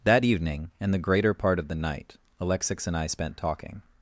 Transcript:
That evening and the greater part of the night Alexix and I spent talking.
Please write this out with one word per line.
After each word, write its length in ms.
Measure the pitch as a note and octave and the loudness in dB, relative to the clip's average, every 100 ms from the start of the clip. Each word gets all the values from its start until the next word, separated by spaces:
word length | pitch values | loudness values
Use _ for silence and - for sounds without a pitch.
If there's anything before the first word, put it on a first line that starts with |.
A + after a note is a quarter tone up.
That 220 | G#2 B2 | 6 4
evening 460 | B2 G2 D#2+ D2 E2 _ | 4 2 0 -4 -10 _
and 140 | G2 | 0
the 40 | F#2+ | 0
greater 360 | E2+ F#2+ G#2+ | 2 4 4
part 260 | G2 G2 F2+ | 2 2 2
of 80 | D2+ | -2
the 80 | |
night 440 | D#2+ D#2+ C#2+ - - _ _ | -4 -2 -4 -10 -20 _ _
Alexix 460 | F2+ F#2 - F#2 - | -2 0 -2 -4 -2
and 100 | E2 | -2
I 120 | D#2+ | -4
spent 280 | - D#2 - | -4 -6 -4
talking. 460 | E2+ D2 - G#2 _ _ | -4 -4 -10 -16 _ _